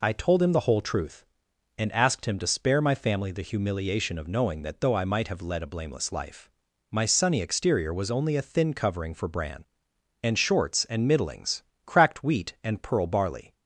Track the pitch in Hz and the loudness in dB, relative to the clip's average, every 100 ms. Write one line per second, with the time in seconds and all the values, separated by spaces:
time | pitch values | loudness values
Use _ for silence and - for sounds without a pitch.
0 | 110 110 - 180 175 175 - 107 - - | 0 0 2 4 4 2 4 2 2 -2
1 | 78 - _ _ _ _ _ - 107 113 | -4 -10 _ _ _ _ _ -6 -2 2
2 | 127 - - 98 87 - 131 143 147 135 | 2 2 -4 -4 -4 -2 2 2 2 0
3 | 113 101 98 92 90 107 101 98 95 107 | 0 -2 -2 -6 -4 -2 -2 -2 -2 -2
4 | - 85 78 110 117 78 76 - 135 104 | -2 -6 -4 -2 -2 -2 -8 -2 0 0
5 | 92 104 110 87 85 85 78 82 80 64 | 0 -2 -2 -6 -6 -6 -6 -8 -8 -8
6 | - 82 71 - - _ _ _ _ 110 | -6 -6 -8 -14 -20 _ _ _ _ -2
7 | 110 - 185 143 85 - 180 123 78 87 | 0 2 2 0 0 0 2 2 0 -4
8 | 101 120 156 147 - - 160 143 107 87 | -2 -2 0 -2 -2 0 0 0 -2 -2
9 | 80 80 90 85 76 71 - _ _ _ | -8 -6 -4 -4 -6 -8 -18 _ _ _
10 | _ _ 117 110 - 190 80 - - 113 | _ _ -2 0 2 2 2 -2 -2 0
11 | 123 151 82 - - - _ _ - 175 | 2 2 0 -6 -8 -8 _ _ 2 6
12 | 156 - 139 131 87 - 110 104 - 113 | 6 4 -2 -2 -2 -8 -6 -6 -2 0
13 | 87 98 95 67 - _ | 2 0 0 -4 -14 _